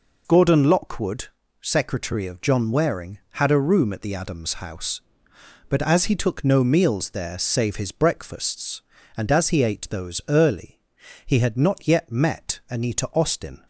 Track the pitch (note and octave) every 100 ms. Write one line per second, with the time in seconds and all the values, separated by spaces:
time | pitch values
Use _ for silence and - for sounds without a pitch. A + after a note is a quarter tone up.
0 | _ _ - E3+ E3+ D#3 C#3 F#3 - -
1 | G2+ A#2 - _ _ _ - D#3+ - C3
2 | - A2 F#2 F2+ C#3+ B2+ A2+ B2 D#3+ F#2+
3 | F2 G#2 _ - C#3+ D3 C#3 G3+ A2+ F#2+
4 | G#2 F#2+ F#2+ F2 E2 - F2 D#2+ - -
5 | _ _ _ _ - - - C#3 D3+ F3
6 | - G3+ F#3 - C3+ C3+ B2 D#3+ F3 G2+
7 | - G#2 E2+ F2 - - A2 - G2 -
8 | E3 - - - - - - - _ _
9 | _ - G#2+ D3 E3 D#3+ A2+ G#2 - G2+
10 | F2+ F2 - D3 D#3+ F2 - _ _ _
11 | - - - C3 A#2+ A2+ E3 G3 - D#3+
12 | - A#2+ D#3 G2 - - _ B2 A#2+ A2
13 | B2+ D#3+ D#3 - D2+ B1